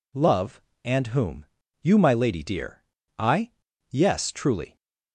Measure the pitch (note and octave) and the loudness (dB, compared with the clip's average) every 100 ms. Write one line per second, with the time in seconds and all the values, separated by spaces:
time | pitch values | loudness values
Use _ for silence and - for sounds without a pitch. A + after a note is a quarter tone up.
0 | _ C3 D#3+ G2+ F#2+ - _ _ A#2+ C3+ | _ 0 2 2 -2 -10 _ _ -4 -4
1 | A#2+ C3+ F#2+ C2+ - _ _ _ D3+ G#3+ | -2 -2 -4 -6 -18 _ _ _ 2 4
2 | D#3+ A#2 B2 E2+ D2+ F2+ B1 - _ _ | 4 4 0 -4 -6 -6 -8 -14 _ _
3 | _ - A2+ D#3+ A#3 _ _ _ _ B2+ | _ -4 0 0 -2 _ _ _ _ 0
4 | F#3 - - - D3+ G2 - _ _ _ | 0 0 -6 -4 -2 -2 -6 _ _ _
5 | _ | _